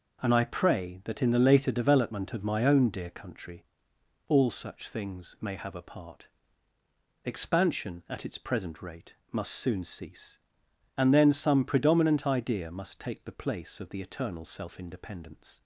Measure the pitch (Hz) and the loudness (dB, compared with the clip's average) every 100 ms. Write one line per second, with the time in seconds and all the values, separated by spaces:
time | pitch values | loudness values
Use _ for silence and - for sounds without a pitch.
0 | _ _ 120 120 120 - 185 113 90 90 | _ _ 2 2 2 0 2 2 -2 -8
1 | - - 123 120 127 135 - 117 123 143 | -8 0 2 6 8 6 6 0 4 4
2 | 117 107 95 113 104 107 127 143 120 95 | 2 -4 -6 -4 -2 2 4 6 4 0
3 | 87 - 92 90 - 87 _ _ _ _ | -8 -10 -16 -14 -14 -16 _ _ _ _
4 | _ _ _ 143 127 - 110 - - 113 | _ _ _ 2 4 -2 -12 -12 -10 -6
5 | 98 92 87 - 104 95 98 87 - 95 | -6 -8 -12 -10 -8 -6 -8 -10 -12 -14
6 | 85 76 - _ _ _ _ _ _ _ | -14 -16 -20 _ _ _ _ _ _ _
7 | _ _ - - - 165 185 - 101 87 | _ _ -8 -4 0 2 2 0 -8 -10
8 | - 90 - - - 117 90 80 90 82 | -10 -8 -8 -10 -4 -2 -2 -8 -12 -12
9 | - _ _ 110 101 - 135 101 90 - | -20 _ _ -6 -4 -4 -2 -2 -4 -10
10 | 82 - - - _ _ _ _ _ - | -12 -14 -18 -18 _ _ _ _ _ 0
11 | 131 147 147 143 156 139 131 135 143 165 | 6 8 6 6 2 2 4 2 4 4
12 | 160 151 143 131 117 104 82 90 98 - | 4 2 2 -2 0 -2 -2 -8 -10 -10
13 | - - - - 143 98 82 - 92 98 | -10 -8 -12 -8 -6 -6 -8 -12 -10 -8
14 | 95 - 120 85 82 - 85 - 90 87 | -8 -6 -6 -6 -10 -10 -10 -10 -12 -12
15 | - 95 80 80 - - | -12 -12 -12 -16 -16 -16